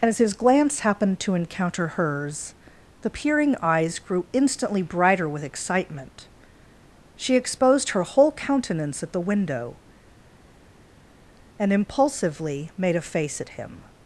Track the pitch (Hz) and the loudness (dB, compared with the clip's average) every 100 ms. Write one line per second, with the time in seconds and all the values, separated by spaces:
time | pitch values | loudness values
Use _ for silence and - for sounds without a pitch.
0 | 233 214 220 196 240 277 294 - 214 202 | 2 4 2 4 4 6 4 2 0 2
1 | 202 190 - 180 170 - 180 - 165 - | 0 0 -2 -2 -2 -2 -4 -2 -4 -2
2 | 160 143 147 151 - - - - - - | -2 -2 -6 -10 -14 -18 -20 -20 -20 -10
3 | 220 - 294 302 294 254 165 160 165 - | -8 -4 0 2 2 0 2 2 0 -4
4 | - 180 - 254 269 - 240 202 170 175 | -4 -4 0 2 2 0 -2 -2 -2 2
5 | 180 190 160 147 143 - - 185 - 147 | 4 4 0 -4 -8 -10 -2 -2 -2 -10
6 | 131 - - - - - - - - - | -14 -20 -20 -20 -20 -20 -20 -20 -20 -20
7 | - - - 254 254 - 262 277 - 202 | -20 -10 0 2 0 2 4 4 2 -2
8 | 170 - 302 - - 277 - 165 147 - | 2 4 4 4 0 0 0 -4 -4 -6
9 | 165 180 175 208 180 131 120 - - - | -6 -4 0 0 0 -4 -8 -14 -20 -20
10 | - - - - - - - - - - | -20 -20 -20 -20 -20 -20 -20 -20 -20 -20
11 | - - - - - - 202 202 208 - | -20 -20 -20 -20 -20 -2 0 2 0 2
12 | 277 - 175 147 156 143 160 - 185 170 | 2 2 -4 -2 -6 -6 -8 -4 0 0
13 | - 170 151 - - - 113 87 - - | -2 -4 -4 -6 -10 -12 -14 -16 -20 -20